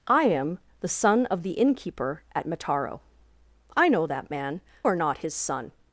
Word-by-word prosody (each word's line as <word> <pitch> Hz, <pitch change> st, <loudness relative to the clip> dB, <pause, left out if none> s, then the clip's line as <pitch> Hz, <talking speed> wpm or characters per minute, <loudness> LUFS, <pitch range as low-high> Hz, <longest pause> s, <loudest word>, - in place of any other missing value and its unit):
I 310 Hz, -, +6 dB
am 165 Hz, -, +2 dB, 0.2 s
the 180 Hz, -, -2 dB
son 220 Hz, +7 st, +4 dB
of 190 Hz, -5 st, -2 dB
the 190 Hz, -, -3 dB
innkeeper 175 Hz, -, 0 dB
at -, -, -3 dB
Mataro.' 145 Hz, -4 st, -3 dB, 0.8 s
"'I -, -, +8 dB
know 160 Hz, 0 st, +4 dB
that 140 Hz, 0 st, -6 dB
man: 145 Hz, +4 st, -5 dB, 0.2 s
are 190 Hz, -, +4 dB
not 160 Hz, -3 st, 0 dB
his 160 Hz, -2 st, -6 dB
son.' -, -, -3 dB
165 Hz, 170 wpm, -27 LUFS, 145-200 Hz, 0.8 s, I